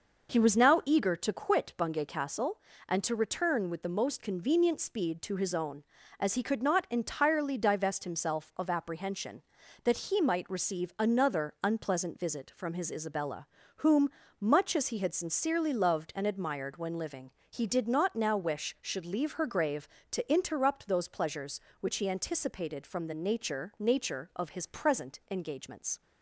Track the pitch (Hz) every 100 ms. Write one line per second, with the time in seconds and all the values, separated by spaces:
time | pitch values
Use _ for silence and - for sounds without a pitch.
0 | _ _ - 240 220 202 254 330 - 302
1 | 196 170 - - - 403 - - 165 156
2 | 147 165 139 - 269 440 _ - - 190
3 | - 226 220 - 349 269 185 170 175 180
4 | 269 - - 185 190 339 349 320 - 226
5 | 170 165 - 196 190 170 156 143 _ _
6 | - - 196 - - 269 269 359 - 240
7 | 214 - 294 311 285 262 208 202 196 190
8 | 180 170 170 156 - - 180 175 165 160
9 | 196 196 120 104 _ _ - - 247 240
10 | - 403 285 180 - 185 - 180 175 -
11 | 220 240 269 185 151 _ 202 220 - 180
12 | 175 - 175 151 - - 175 175 165 156
13 | 156 147 143 92 - _ - - 311 294
14 | 285 - - _ 208 311 392 311 - 220
15 | 185 - 170 - 320 330 311 247 180 160
16 | 160 202 202 196 170 147 139 143 165 170
17 | 156 131 131 _ _ - 220 247 220 254
18 | 381 226 214 208 165 151 - - - 190
19 | 170 208 294 - 294 190 156 147 - -
20 | _ - - 320 349 302 269 277 - 180
21 | 170 - 160 147 143 - _ _ 190 -
22 | 190 185 - 339 269 - 165 143 - 175
23 | 160 156 180 226 - 135 180 _ 208 262
24 | - 139 165 - 175 185 - - 311 226
25 | 131 - _ 190 160 139 - 120 - -
26 | _ _